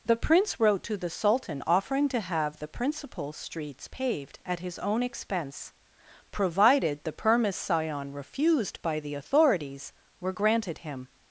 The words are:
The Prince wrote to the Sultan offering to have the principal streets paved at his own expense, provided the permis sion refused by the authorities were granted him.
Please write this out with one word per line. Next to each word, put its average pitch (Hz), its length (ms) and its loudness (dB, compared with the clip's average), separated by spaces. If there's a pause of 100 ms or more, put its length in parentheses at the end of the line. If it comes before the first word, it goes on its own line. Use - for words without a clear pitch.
The 233 120 4
Prince 339 440 2
wrote 208 240 4
to 214 120 -4
the 175 140 -4
Sultan 208 580 0
offering 269 400 2
to 240 140 0
have 160 360 -2
the 156 100 -6
principal 233 640 -4
streets - 580 -10
paved 190 560 -4
at 175 140 -2
his 175 180 -6
own 208 240 0
expense, 185 680 -6 (580)
provided 196 760 2
the 156 80 -2
permis 220 540 2
sion 151 460 -2
refused 262 680 -2
by 156 180 0
the 147 160 -6
authorities 160 760 2 (280)
were 185 120 -2
granted 208 480 0
him. 131 300 -8 (220)